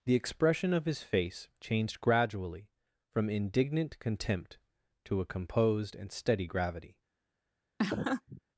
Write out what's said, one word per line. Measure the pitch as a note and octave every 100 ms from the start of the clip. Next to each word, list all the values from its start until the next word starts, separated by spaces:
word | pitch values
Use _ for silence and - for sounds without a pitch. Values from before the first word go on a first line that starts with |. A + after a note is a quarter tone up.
The | -
expression | B2 - - D#3+ D#3+ F3+
of | F3
his | D#3 C#3+
face | - G2+ F2 - - _
changed | - A2 A2 -
gradually | A#2+ A#2 A#2 G2+ F2+ E2+ G#2+ _ _ _ _
from | A2+ G#2+
indignant | G#2 G2+ B2+ C3+ D#3 D#3+ -
contempt | A#2 G#2+ - F#2 E2 - _ _ _ _
to | - G2
a | F2+
composed | F#2+ F#2 A#2 A2+ G#2+ G#2
and | - G2
steady | - - G#2 F2
gravity. | F#2+ F2 E2 - _ _ _ _ _ _ _ _ _ G3+ - - C4 _ - _